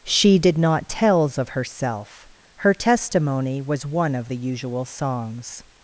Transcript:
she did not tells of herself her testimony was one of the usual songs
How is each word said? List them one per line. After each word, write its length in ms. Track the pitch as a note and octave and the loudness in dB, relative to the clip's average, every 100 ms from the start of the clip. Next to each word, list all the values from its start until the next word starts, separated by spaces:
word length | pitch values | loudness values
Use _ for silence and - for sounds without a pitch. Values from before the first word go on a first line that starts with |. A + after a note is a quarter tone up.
she 340 | - - G#3 F#3+ | -2 4 6 6
did 200 | F3+ D#3+ | 4 4
not 360 | D#3+ D#3+ - | 2 2 -2
tells 480 | - A3 F3+ D3+ C3+ | 0 4 4 2 -2
of 120 | B2+ | -4
herself 760 | C#3 B2 - B2+ G#2+ G#2 - - - _ - | -6 -8 -6 -6 -4 -10 -20 -20 -20 _ 0
her 120 | G3+ | 2
testimony 880 | G3 A3+ A#3+ - F3+ D3 C3+ C3 C3+ | 4 2 2 2 0 2 0 -2 -4
was 240 | C3+ D3 | -4 -4
one 300 | C#3+ D#3+ D#3+ | -2 -2 0
of 160 | B2+ A#2+ | -2 -4
the 80 | B2 | -6
usual 480 | B2+ B2 B2+ B2 | -4 -4 -4 -6
songs 800 | B2+ - C#3 B2 A2+ A#2 - - - _ | -6 -6 -4 -4 -6 -10 -12 -16 -20 _